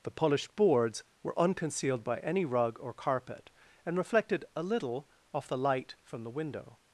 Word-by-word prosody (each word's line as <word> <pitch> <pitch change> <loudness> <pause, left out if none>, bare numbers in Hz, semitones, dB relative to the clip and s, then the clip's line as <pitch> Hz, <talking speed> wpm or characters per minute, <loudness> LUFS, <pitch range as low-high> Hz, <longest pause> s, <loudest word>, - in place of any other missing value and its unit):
The - - -7
polished 155 -3 +1
boards 120 - +5 0.2
were - - -3
unconcealed 155 -8 +1
by 120 -1 -1
any 180 +4 +1
rug 120 -5 +1
or 120 - -9
carpet, 130 0 -3 0.4
and 170 +1 -2
reflected 200 +1 +2
a 160 - -3
little 165 - -2 0.3
off 145 -1 -4
the 135 -3 -2
light 130 -1 0
from 115 - -11
the 115 - -9
window. 150 +1 -7
145 Hz, 175 wpm, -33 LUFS, 125-170 Hz, 0.4 s, boards